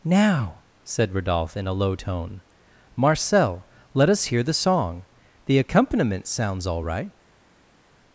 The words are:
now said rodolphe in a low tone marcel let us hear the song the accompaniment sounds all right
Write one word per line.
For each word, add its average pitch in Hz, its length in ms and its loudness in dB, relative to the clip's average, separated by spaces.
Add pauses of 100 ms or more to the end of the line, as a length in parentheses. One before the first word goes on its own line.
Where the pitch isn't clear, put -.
now 170 560 2 (240)
said 104 300 -2
rodolphe 87 460 -2
in 95 80 -4
a 95 60 -2
low 95 220 0
tone 92 480 -6 (540)
marcel 143 720 0 (260)
let 135 160 4
us 202 160 2
hear 120 180 0
the 151 100 -2
song 95 500 -2 (440)
the 135 120 4
accompaniment 151 680 0
sounds 95 400 -4
all 85 160 -2
right 90 300 -6 (1040)